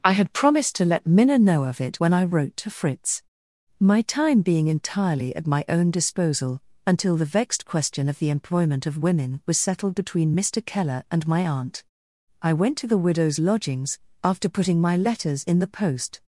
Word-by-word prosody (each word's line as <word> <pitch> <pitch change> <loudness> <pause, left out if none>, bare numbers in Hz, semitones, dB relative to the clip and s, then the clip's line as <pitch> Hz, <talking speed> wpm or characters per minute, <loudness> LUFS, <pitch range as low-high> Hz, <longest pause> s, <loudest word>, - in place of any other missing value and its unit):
I 190 0 +6
had 200 -2 +1
promised 290 -2 +3
to 185 - +2
let 170 -1 +1
Minna 225 +12 +6
know 185 - +5
of 130 -1 -6
it 130 -1 -5
when 170 +1 +2
I 180 +1 +3
wrote 165 -6 -1
to 215 - -7
Fritz. 155 -9 -3 0.6
My 205 +3 +6
time 285 -3 +2
being 160 -3 +2
entirely 155 -5 -2
at - - -8
my 145 -1 0
own 170 +1 +2
disposal, 150 -6 -1 0.3
until 180 -1 +2
the 160 - 0
vexed 210 +11 -1
question 145 -3 -2
of 145 +1 -4
the 155 - -1
employment 150 -1 -1
of 155 0 -5
women 145 -6 -1
was 165 -2 +1
settled 195 0 -1
between 170 -5 -1
Mister 200 +5 0
Keller 150 -12 -4
and 165 -1 -1
my 170 +2 +1
aunt, 130 -4 -5 0.6
I 165 -1 +2
went 205 - +1
to 255 - -5
the 220 -3 +2
widow's 165 -3 +1
lodgings, 145 -8 -1 0.2
after 185 +2 0
putting 180 -1 0
my 175 +1 +2
letters 165 -9 -1
in 175 +1 +2
the 190 - -3
post. 145 - -4
170 Hz, 190 wpm, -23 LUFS, 150-190 Hz, 0.6 s, I